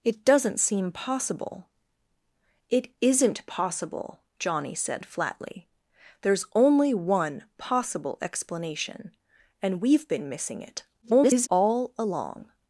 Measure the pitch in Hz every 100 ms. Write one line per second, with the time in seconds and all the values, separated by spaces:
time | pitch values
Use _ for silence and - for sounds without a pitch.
0 | 233 220 - 277 240 - - 202 185 -
1 | - 262 - 170 - - - _ _ _
2 | _ _ _ _ _ _ _ 247 247 _
3 | 247 262 240 - - - 180 - - -
4 | - - _ _ 185 160 139 - - -
5 | - - 156 - - - _ _ _ _
6 | - _ 196 196 - 214 269 285 285 220
7 | 170 196 156 - - - - 247 240 165
8 | 143 - 175 - - 170 165 151 - -
9 | - _ _ _ _ _ 196 185 233 294
10 | - 143 143 143 - - - - _ _
11 | - 240 285 247 240 180 208 240 247 -
12 | 220 165 80 - - _